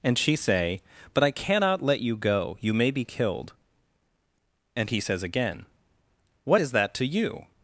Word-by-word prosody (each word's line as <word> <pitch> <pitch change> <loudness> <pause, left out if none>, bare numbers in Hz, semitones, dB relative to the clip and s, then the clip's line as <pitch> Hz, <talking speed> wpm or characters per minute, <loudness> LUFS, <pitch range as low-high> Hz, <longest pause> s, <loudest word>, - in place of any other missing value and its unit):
And 125 -2 +2
she 150 +6 +4
say, 90 - 0 0.3
'But 135 - +4
I 145 - +5
cannot 190 +4 +1
let 140 0 +1
you 115 -2 -2
go; 100 -2 -1
you 110 0 0
may 120 +4 +3
be 130 -3 -3
killed.' - - -4 1.2
And 110 -3 -2
he 110 -4 -1
says 95 -2 -3
again, 100 +1 -3 0.8
'What - - +5
is 130 - -2
that 100 -3 +2
to 130 - -1
you?' 210 - -3
120 Hz, 175 wpm, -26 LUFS, 100-140 Hz, 1.2 s, I